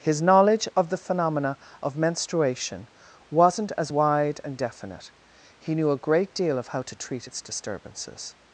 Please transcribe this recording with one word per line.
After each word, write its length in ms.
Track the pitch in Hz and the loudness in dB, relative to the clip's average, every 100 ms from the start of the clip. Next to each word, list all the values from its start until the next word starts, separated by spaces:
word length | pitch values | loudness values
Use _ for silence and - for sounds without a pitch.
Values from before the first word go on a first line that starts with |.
His 180 | - 151 | 0 0
knowledge 480 | 170 190 202 220 - | 6 8 8 4 2
of 140 | - 170 | 0 0
the 80 | 185 | -4
phenomena 600 | - 180 165 151 139 143 - - | -2 0 0 0 -2 -6 -14 -8
of 120 | 139 | -8
menstruation 920 | 139 165 170 - 170 139 127 - 92 113 _ - - _ | -2 -2 -2 -4 0 0 0 -8 -10 -14 _ -20 -20 _
wasn't 420 | 151 175 175 214 - | 6 6 4 -6 -4
as 160 | 151 | -2
wide 480 | 147 151 147 147 147 | 2 2 2 0 -4
and 120 | 151 | -10
definite. 540 | 131 120 - 101 87 - _ _ - - _ | -6 -6 -6 -14 -14 -18 _ _ -20 -20 _
He 160 | - | -4
knew 160 | 160 151 | 0 0
a 80 | 139 | 0
great 380 | - 156 196 | 2 2 2
deal 240 | - 175 131 | -2 -2 -2
of 80 | 120 | -4
how 160 | 135 | -8
to 120 | 127 | -8
treat 320 | - - 123 | -14 -10 -10
its 160 | 123 - | -10 -16
disturbances. 920 | - - - 95 - 104 - - - - _ | -12 -10 -8 -10 -12 -16 -16 -14 -16 -18 _